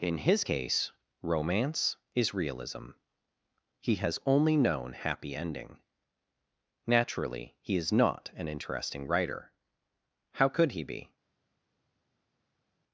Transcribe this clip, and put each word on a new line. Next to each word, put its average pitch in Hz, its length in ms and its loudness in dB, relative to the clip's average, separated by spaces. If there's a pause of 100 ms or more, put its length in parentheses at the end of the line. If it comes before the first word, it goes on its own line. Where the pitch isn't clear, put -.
In 85 160 0
his 190 260 2
case, - 520 -2 (280)
romance 87 760 0 (180)
is 120 180 0
realism. 62 580 -4 (880)
He 113 140 2
has 90 300 -2
only 151 300 4
known 76 380 2
happy 71 420 -4
ending. 71 460 -8 (1040)
Naturally 69 720 0
he - 140 0
is 85 160 0
not 107 420 4
an 90 140 -6
interesting 71 600 -6
writer. 78 440 -2 (840)
How 135 120 4
could 147 240 2
he 87 140 -6
be? 58 260 -10 (1800)